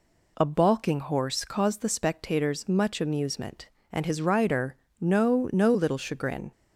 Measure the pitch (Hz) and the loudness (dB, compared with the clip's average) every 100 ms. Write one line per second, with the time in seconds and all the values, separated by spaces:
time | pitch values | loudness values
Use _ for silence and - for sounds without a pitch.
0 | _ _ _ - 156 151 175 220 - 147 | _ _ _ -2 0 4 4 4 0 -4
1 | 139 143 131 - - - 202 214 220 - | -2 -2 -2 -4 -6 0 0 0 -4 -2
2 | 160 - - 156 147 143 - 185 208 - | -2 -4 -2 0 0 -2 0 0 0 -2
3 | 151 151 143 - - - - _ _ - | -2 0 -2 -4 -10 -12 -20 _ _ -6
4 | 156 156 160 208 214 135 131 - _ _ | -4 -2 0 2 2 0 -2 -8 _ _
5 | 170 196 233 247 254 185 214 233 160 135 | 2 2 4 2 2 2 4 4 2 -2
6 | - 143 139 139 143 _ _ | -6 -4 -4 -6 -12 _ _